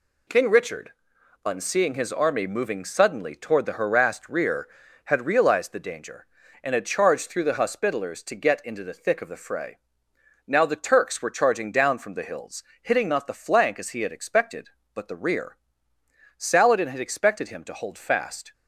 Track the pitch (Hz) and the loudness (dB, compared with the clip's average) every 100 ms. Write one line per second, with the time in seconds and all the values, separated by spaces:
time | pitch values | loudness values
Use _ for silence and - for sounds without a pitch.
0 | _ _ _ 233 254 226 - 78 - _ | _ _ _ 2 6 4 4 -12 -14 _
1 | _ _ _ _ 104 95 - 185 175 131 | _ _ _ _ -6 -4 -2 0 0 -2
2 | 120 - 156 135 95 107 120 98 90 - | -6 0 0 0 -2 -4 -4 -6 -6 4
3 | 202 - 82 76 - 156 113 95 107 117 | 4 2 -10 -12 0 0 0 -4 2 4
4 | 123 107 - 156 127 76 - - - _ | 2 -2 -6 -2 0 -2 -6 -20 -20 _
5 | - 139 123 233 165 98 - 101 90 80 | -4 -2 2 4 4 4 0 -10 -10 -10
6 | - - _ _ _ - 135 123 - - | -14 -20 _ _ _ -12 -4 -4 -2 2
7 | 196 147 - 180 151 131 113 - 208 139 | 4 4 -2 -2 -2 0 -2 0 -2 -2
8 | 92 82 - 110 151 143 120 107 90 85 | -6 -8 -14 -2 0 0 -4 -10 -12 -6
9 | - - 85 - - 90 64 - _ _ | -4 -4 -6 -14 -8 -8 -8 -14 _ _
10 | _ _ _ _ - 139 160 151 - 262 | _ _ _ _ 0 2 2 -2 4 4
11 | - - 117 - 135 117 107 120 139 123 | 4 -4 -6 2 2 2 0 2 2 0
12 | 107 90 78 80 60 - _ _ - 226 | -6 -10 -8 -10 -12 -16 _ _ 0 0
13 | 190 143 - - - 208 156 101 95 123 | 2 -2 -4 -12 2 2 2 -2 -8 -4
14 | 101 82 - 214 233 73 - _ _ - | -4 -6 -2 -2 -2 -12 -14 _ _ -12
15 | - 87 135 139 - _ _ _ _ _ | -10 -6 -2 -4 -6 _ _ _ _ _
16 | _ _ _ _ - 170 233 208 147 131 | _ _ _ _ 2 4 6 4 0 -4
17 | 123 - 208 208 120 92 - - 107 87 | -8 0 0 0 -10 -10 -14 -10 -10 -10
18 | - 113 65 - - _ | -2 -2 -2 -14 -18 _